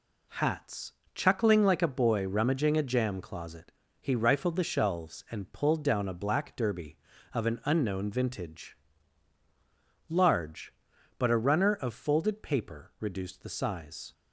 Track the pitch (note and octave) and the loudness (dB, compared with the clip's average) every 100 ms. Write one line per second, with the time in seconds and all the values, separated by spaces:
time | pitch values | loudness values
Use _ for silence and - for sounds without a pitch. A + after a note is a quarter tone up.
0 | _ _ _ - C#3+ G2 - - - _ | _ _ _ -2 -2 -2 -10 -14 -14 _
1 | _ - F#3+ G3 A3+ G#3+ G3+ F3+ D#3+ B2+ | _ 0 2 4 4 6 4 2 0 2
2 | A#2 G#2+ F#2+ G2+ A#2+ C3 D3+ D#3 C#3 B2 | 2 2 2 2 2 2 2 2 2 0
3 | A2 F#2+ - F2+ E2+ E2 - _ _ _ | 2 -2 -6 -8 -8 -12 -16 _ _ _
4 | - B2 A#2 C3+ F3 E3 E3+ - G#2 E2+ | -2 2 2 2 0 -2 -2 0 0 0
5 | D#2+ - - G#2+ F#2+ - D3 D#3+ C#3 G#2 | -8 -14 -10 -8 -8 -2 0 2 2 0
6 | G2 F2 G2+ A#2+ - - A2 F#2 D2+ - | 0 -4 -2 -2 -4 -2 -2 -2 -8 -16
7 | _ - - A#2+ A2 A#2+ - D#3+ A2+ F#2+ | _ -20 -6 -2 -2 -2 0 2 2 0
8 | G#2 A2+ B2+ A2 E2+ D#2+ - - _ _ | -2 0 -2 -4 -10 -10 -18 -20 _ _
9 | _ _ _ _ _ _ _ _ _ _ | _ _ _ _ _ _ _ _ _ _
10 | _ E3+ F3+ G2 D#2 D#2 - _ _ _ | _ 2 4 4 -2 -10 -16 _ _ _
11 | _ _ A#2+ A#2 A#2+ D#3 G3 G#3 B2 - | _ _ 2 2 2 2 2 0 -4 -4
12 | - D3+ F#3 G#3 - C#3 - D2+ C#2+ _ | 0 2 0 -4 -2 -2 -2 -14 -16 _
13 | G#2+ F#2 F#2 - - - B2 F2+ D2+ - | -4 -4 -6 -8 -12 -4 -4 -4 -8 -14
14 | - _ _ | -16 _ _